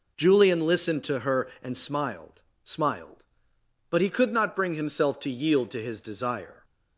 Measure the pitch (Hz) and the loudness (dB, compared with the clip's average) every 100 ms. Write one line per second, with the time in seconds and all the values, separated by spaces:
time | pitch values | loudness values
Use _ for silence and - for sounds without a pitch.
0 | _ - 165 202 196 170 160 175 175 151 | _ 2 6 6 6 4 2 2 2 -2
1 | - 135 135 131 120 - 131 123 - 147 | -2 -2 0 -2 -2 -10 -6 -4 -2 -2
2 | 139 92 80 _ _ _ - - 151 98 | -4 -8 -16 _ _ _ -10 -2 -2 -2
3 | 76 - _ _ _ _ _ _ _ 170 | -12 -20 _ _ _ _ _ _ _ 0
4 | 190 - 247 226 202 190 185 156 151 - | 0 2 2 2 -2 -2 -4 -2 -4 0
5 | 147 135 143 123 156 143 113 117 117 107 | 0 0 -6 -4 2 2 0 -6 -8 -8
6 | - 101 123 117 87 - _ _ _ | -10 -6 -4 -4 -10 -20 _ _ _